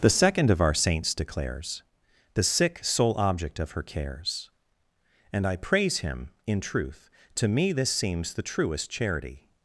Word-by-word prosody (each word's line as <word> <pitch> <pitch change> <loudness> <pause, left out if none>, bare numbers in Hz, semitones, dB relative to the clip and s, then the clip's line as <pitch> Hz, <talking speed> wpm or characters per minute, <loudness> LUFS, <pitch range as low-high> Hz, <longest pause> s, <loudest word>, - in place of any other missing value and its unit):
The - - +8
second 185 - +6
of 95 -4 +5
our 75 -3 +5
saints 85 0 +3
declares 70 +6 -6 0.5
The - - +2
sick 175 -1 +3
sole 115 -3 +3
object 90 -7 -1
of - - -4
her - - -5
cares; 70 +3 -6 0.8
And 100 -1 0
I 95 -1 -1
praise 190 - +2
him: 65 -8 -7
in 105 -3 0
truth, 65 -7 -5 0.3
to 110 - +2
me 155 - +2
This 130 -7 +1
seems 85 -4 -1
the - - -4
truest - - -2
charity. 70 +4 -4
95 Hz, 160 wpm, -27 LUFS, 80-120 Hz, 0.8 s, The